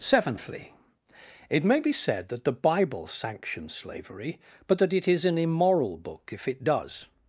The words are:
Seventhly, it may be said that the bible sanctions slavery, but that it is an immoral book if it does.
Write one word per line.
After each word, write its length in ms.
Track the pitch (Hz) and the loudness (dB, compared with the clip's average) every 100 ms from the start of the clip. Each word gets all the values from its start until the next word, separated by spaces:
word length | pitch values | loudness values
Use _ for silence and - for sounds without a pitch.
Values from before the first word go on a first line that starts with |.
Seventhly, 680 | - 262 151 110 - - - _ _ _ _ - - - - | 4 4 4 -6 -8 -12 -14 _ _ _ _ -20 -20 -20 -2
it 160 | 151 | 0
may 160 | 180 285 | 4 2
be 140 | 302 | 2
said 380 | 294 - 101 92 | -2 -2 -2 -4
that 160 | 120 147 | -2 -2
the 80 | |
bible 520 | 123 160 170 180 95 80 | 2 2 2 0 -2 -8
sanctions 680 | - 113 104 - - 78 - | -8 -8 -8 -10 -10 -10 -12
slavery, 640 | 92 90 - 95 131 185 _ - - | -12 -12 -12 -10 -10 -10 _ -20 0
but 120 | 190 | 2
that 160 | 190 | 4
it 120 | 185 180 | 2 2
is 200 | 175 180 | 2 2
an 120 | 165 | 2
immoral 600 | 165 160 180 180 113 82 | 2 4 4 4 2 -4
book 320 | 85 80 - | -10 -12 -12
if 160 | 104 - | -6 -6
it 160 | 131 | -2
does. 440 | 131 135 69 - - _ | 0 0 -2 -14 -18 _